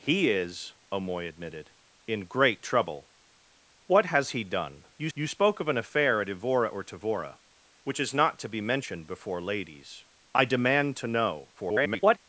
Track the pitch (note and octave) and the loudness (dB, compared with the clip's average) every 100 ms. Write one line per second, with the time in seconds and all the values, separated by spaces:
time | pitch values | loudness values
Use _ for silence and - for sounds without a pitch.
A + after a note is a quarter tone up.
0 | - F#3+ D3+ G2 F2 F2 - - _ G2 | 2 2 4 2 0 -6 -14 -18 _ -4
1 | F#2 F2 E2+ D#2+ E2+ D#2+ - _ _ _ | -2 -4 -6 -8 -12 -10 -16 _ _ _
2 | - G#2+ F2+ B2+ C3+ G2+ - B2 F2 D2 | -6 -6 -4 2 2 2 0 0 0 -6
3 | - _ _ _ _ _ _ _ - F#3+ | -14 _ _ _ _ _ _ _ 4 4
4 | F#3 D#3 C#3 B2+ G2 F#2 D2+ C#2+ - - | 6 2 2 -4 -2 -2 -2 -10 -20 -8
5 | D#3 C#3+ D3+ - G3+ G#3 D#3 B2+ A2 D3 | -8 -6 -8 2 2 2 -2 -2 0 2
6 | C#3+ A2 G2 F#2 A#2 B2+ A2+ G2 F#2+ F2+ | 2 2 0 -4 0 2 0 -4 -10 -8
7 | G#2+ G2+ D2 - _ _ _ _ C#3 C#3 | -4 -4 -6 -14 _ _ _ _ -8 -4
8 | B2+ C3+ D#3 - A2+ G#2+ G#2 C3+ - F2 | -2 2 2 2 -8 -4 -2 -2 -2 -10
9 | D#2 F2+ G#2 F2+ F2+ G#2 F2+ D2 C2+ - | -10 -10 -6 -6 -4 -6 -8 -16 -20 -20
10 | - _ _ - C3 B2+ B2 C#3 C#3+ B2+ | -20 _ _ 0 2 2 4 2 2 -4
11 | A#2+ A#2 A2 D2+ C2+ - F#2 G#2 C3+ A2+ | -2 0 0 -4 -12 -8 -2 0 0 2
12 | G3 - | 2 2